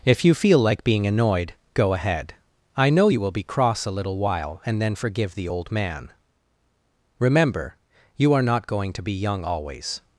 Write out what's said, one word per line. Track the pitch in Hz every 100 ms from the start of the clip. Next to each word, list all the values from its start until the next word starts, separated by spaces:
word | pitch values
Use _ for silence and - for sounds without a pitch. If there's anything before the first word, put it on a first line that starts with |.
If | - 120
you | 170
feel | 160 208 160
like | 110 113
being | - 107
annoyed, | 101 107 113 92 85 - _
go | - 101
ahead. | 92 98 82 80 - _ _ _
I | - 135
know | 156 208
you | 127
will | 98
be | 98
cross | - - 123 113
a | 110
little | 98 98 95
while | 101 90 76 82
and | - 110
then | 110
forgive | 104 117 98 104
the | 101 87
old | 87 85
man. | 110 95 73 60 _ _ _ _ _ _ _ _ _ _ _
Remember, | 123 147 156 82 65 _ _ _ _ -
you | 143
are | 139
not | 123 120 -
going | 104 98
to | 90
be | 95
young | 95 104 98
always. | 85 82 73 67 - - _